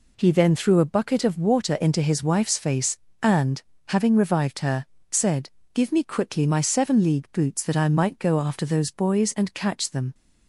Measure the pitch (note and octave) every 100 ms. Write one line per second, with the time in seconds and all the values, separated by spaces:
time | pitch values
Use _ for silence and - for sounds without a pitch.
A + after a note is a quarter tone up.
0 | _ - F#3 E3 E3+ D#3+ - F3+ D#3 G3+
1 | A3+ C4 A3+ E3 F3+ B3+ A3 D3+ D#3+ E3
2 | D3+ D3 C#3 F3+ A3 - D#3 C3 - -
3 | - _ A3+ F3+ C3+ C3+ _ - - G3
4 | A3+ A3 G3 E3+ C#3+ - C#3 C3 - -
5 | - - G#3 C#3+ C3+ - - - B3 D#4+
6 | - - - - D3 D#3 D3 - C4+ B3
7 | F3 C#3+ - - C#3+ - - D#3 D#3 D#3
8 | F#3 - F3+ D#3 D3 - D3 D#3+ D3 -
9 | F#3+ G3+ G#3+ - G3+ - G3+ - - C#3
10 | B2+ - _ _